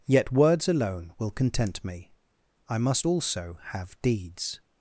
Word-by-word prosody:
Yet 135 Hz, -1 st, +4 dB
words 155 Hz, +5 st, +6 dB
alone 95 Hz, -, -1 dB
will 110 Hz, -2 st, -3 dB
content 115 Hz, -5 st, -1 dB
me; 90 Hz, -1 st, -11 dB, 0.5 s
I 115 Hz, -, -3 dB
must 130 Hz, +6 st, +2 dB
also 90 Hz, -, -1 dB
have 95 Hz, +1 st, -10 dB
deeds. 95 Hz, -8 st, -2 dB
115 Hz, 135 wpm, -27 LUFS, 90-135 Hz, 0.5 s, words